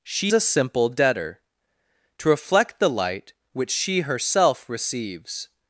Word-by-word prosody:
She 200 +3 -2
a 225 - +5
simple 130 - +2
debtor 130 +1 0 0.8
to - - -3
reflect 170 +9 +2
the - - +4
light 95 -5 -5 0.2
which 130 0 -5
she 185 -2 0
herself 140 +2 +1
receives. 115 -6 -6
130 Hz, 125 wpm, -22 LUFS, 115-180 Hz, 0.8 s, a